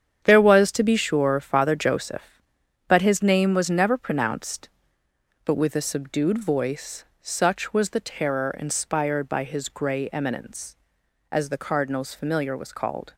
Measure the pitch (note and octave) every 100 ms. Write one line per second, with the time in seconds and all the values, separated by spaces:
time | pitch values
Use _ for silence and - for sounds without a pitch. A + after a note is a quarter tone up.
0 | _ _ - G#3+ G#3 G3 G3+ - A3 A3
1 | - D3+ C#3 C#3 - C#3 C#3 D#3 C3 B2
2 | - - - _ _ _ _ _ _ F3+
3 | G3 G3 G3+ F#3+ F#3+ F#3 F3 F3 G3+ B3+
4 | - D3 A2+ - - - - _ _ _
5 | _ _ _ _ - C#3+ D3+ D3+ - C#3+
6 | C3+ D3 D3+ A3+ G3 C#3+ B2+ C#3+ - -
7 | _ _ - - F3+ F#3+ - G#3+ G3+ A3+
8 | - - D3 C3+ C3+ - D3 - - D#3+
9 | D3 D3 C#3 C#3 C3+ D3 C#3 - C#3+ C3+
10 | C#3 D3+ C#3 A#2+ - - - _ _ _
11 | _ _ _ D#3+ C#3+ C#3+ - D3+ C3+ C3+
12 | C3 - D3 D#3+ C3+ C3 - - - -
13 | -